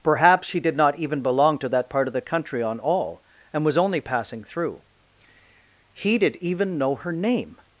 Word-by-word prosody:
Perhaps 175 +4 +6
she 175 - -1
did 165 -1 0
not 145 -1 +4
even 150 -3 -3
belong 140 +4 +3
to 130 - -4
that 125 -1 0
part 135 -1 0
of - - -6
the 130 - -2
country 150 -7 -3
on 110 0 -3
all, - - -2 0.3
and 150 0 -1
was 155 0 +2
only 175 -3 +2
passing 115 -2 -4
through. 170 +10 -6 1.1
He 210 +4 +1
did - - +1
even 180 0 -2
know 135 0 0
her 175 - -7
name! 225 +7 -2
155 Hz, 190 wpm, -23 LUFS, 135-175 Hz, 1.1 s, Perhaps